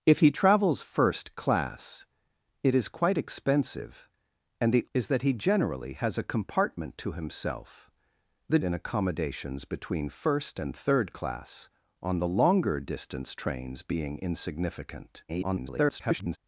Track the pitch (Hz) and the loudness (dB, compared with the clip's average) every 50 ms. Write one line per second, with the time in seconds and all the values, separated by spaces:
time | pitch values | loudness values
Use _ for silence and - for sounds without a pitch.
0 | _ - 151 - 165 147 143 - - 190 208 202 208 180 139 - - - - - | _ 6 6 8 8 6 6 6 6 6 6 6 6 2 2 0 -4 -4 2 4
1 | 131 95 85 - - - _ - - 147 117 90 71 60 53 - - - - - | 4 4 4 0 -8 -12 _ -4 2 2 2 4 2 -2 -6 -10 -14 -14 -14 -16
2 | - _ _ _ _ _ _ _ _ _ _ _ - 135 123 131 110 - - - | -18 _ _ _ _ _ _ _ _ _ _ _ 0 2 2 2 0 0 -2 0
3 | 170 175 196 175 - - - - _ 139 139 147 135 - - - 52 58 - - | 2 2 2 0 -2 -4 -8 -2 _ 2 2 2 2 0 -4 -8 -8 -8 -12 -20
4 | - _ _ _ _ _ _ _ _ _ _ _ 117 117 110 123 - _ _ 131 | -20 _ _ _ _ _ _ _ _ _ _ _ 2 4 4 4 2 _ _ -2
5 | 113 - 143 120 127 139 127 110 - 175 208 202 143 87 71 65 60 65 69 - | 0 0 -2 0 2 0 -2 2 2 2 4 4 2 0 -2 -4 -6 -10 -6 -2
6 | 123 113 98 - 101 - - 113 101 - - 95 98 - _ - 80 65 - - | -2 -2 -2 -2 -4 -2 -2 -2 -2 0 0 0 0 0 _ -8 -8 -8 -8 -6
7 | - - 78 82 82 76 - - - 82 64 57 57 - - - - _ _ _ | -6 -6 -6 -4 -6 -6 -8 -4 -4 -4 -4 -4 -10 -16 -20 -20 -20 _ _ _
8 | _ _ _ _ _ _ _ _ _ - 151 160 101 90 87 85 _ - - 110 | _ _ _ _ _ _ _ _ _ 0 0 2 2 0 -2 -2 _ -4 -2 0
9 | 95 92 82 87 80 71 69 - - 69 65 69 65 _ 87 78 - - 87 80 | 0 0 0 0 -2 -4 -4 -6 -6 -6 -6 -8 -6 _ -8 -8 -4 -4 -2 -2
10 | 73 71 - - - 160 143 147 139 - - - 78 71 64 - - - 139 131 | -2 -4 -6 -4 -2 -2 0 0 -4 -6 -8 -6 -6 -6 -6 -4 0 2 2 2
11 | 107 85 - - - 67 60 60 57 - - - - - _ _ _ _ _ _ | 2 -2 -6 -8 -6 -6 -6 -8 -10 -14 -16 -16 -16 -18 _ _ _ _ _ _
12 | - 90 92 87 87 87 90 104 131 165 196 196 143 104 78 71 69 71 78 69 | -4 -2 0 0 0 0 2 4 4 4 4 2 2 0 -2 -2 -2 -4 -6 -6
13 | - _ - 67 65 - - - - 85 69 64 65 65 65 67 - - 82 82 | -6 _ -8 -8 -6 -8 -10 -6 -4 -4 -4 -4 -6 -8 -10 -10 -6 -4 -2 -2
14 | 78 71 73 - - 87 85 - - - 78 78 87 82 - - 76 - - 62 | -2 -4 -4 -4 -4 -4 -4 -2 -4 -6 -4 -2 -4 -4 -4 -6 -12 -10 -12 -14
15 | 50 - _ - _ - 82 90 - 95 95 92 64 - - - 151 147 - - | -14 -16 _ -20 _ -6 -6 -4 -2 -2 -2 -2 -4 -6 -2 0 0 0 0 -2
16 | - 120 110 - 98 87 82 - _ | -2 -2 -2 -2 -2 -6 -6 -4 _